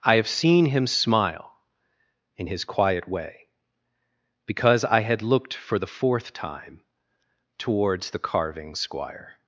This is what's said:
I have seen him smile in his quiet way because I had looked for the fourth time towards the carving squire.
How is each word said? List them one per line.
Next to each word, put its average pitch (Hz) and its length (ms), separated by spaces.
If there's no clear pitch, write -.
I 113 120
have 110 120
seen 170 400
him 131 200
smile 107 680
in 87 120
his 90 180
quiet 95 420
way 85 400
because 117 400
I 113 160
had 110 200
looked 127 320
for - 240
the 92 100
fourth 123 460
time 71 480
towards 101 540
the - 80
carving 78 560
squire. - 600